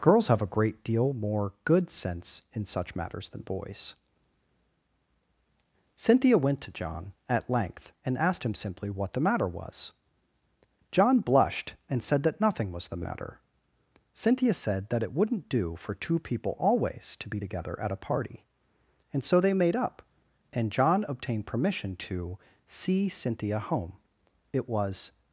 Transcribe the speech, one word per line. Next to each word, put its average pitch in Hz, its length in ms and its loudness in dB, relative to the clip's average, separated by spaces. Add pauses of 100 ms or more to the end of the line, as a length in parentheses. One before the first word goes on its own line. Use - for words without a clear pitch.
Girls 220 280 6
have 107 120 6
a 101 60 -2
great 110 360 0
deal 117 300 2
more 104 400 -2 (100)
good 170 280 4
sense - 500 -4 (120)
in 104 120 -4
such - 300 -4
matters 90 340 -6
than - 140 -14
boys. - 500 -8 (2000)
Cynthia 254 440 6
went 139 220 2
to - 100 -12
John, 85 420 -8 (160)
at 123 220 0
length, - 420 -2 (100)
and 127 140 -2
asked 175 260 0
him 110 120 -2
simply 101 340 -6
what 98 240 -4
the 127 60 -2
matter 175 280 0
was. - 460 -8 (1000)
John 233 280 6
blushed, 123 560 2 (120)
and 127 160 -2
said 143 200 2
that 156 180 0
nothing 120 300 0
was 87 160 -6
the 87 100 -6
matter. 87 420 -8 (720)
Cynthia 254 440 2
said 98 340 -2
that 117 140 0
it 87 100 -6
wouldn't 208 340 -2
do 87 300 0
for - 160 -8
two 165 240 -2
people 117 400 -4
always - 640 0
to - 100 -12
be 104 100 -4
together 90 440 -6
at 104 100 -4
a 95 60 -4
party; - 480 -6 (680)
and 139 80 -2
so 180 200 4
they 196 120 2
made 180 220 2
up, - 260 -4 (520)
and 110 180 0
John 165 380 4
obtained 120 360 -4
permission 127 520 -2
to 90 400 -6 (280)
"see" 190 440 0
Cynthia 107 500 -2
home. 104 380 -4 (560)
It 127 160 -2
was 101 420 -2 (220)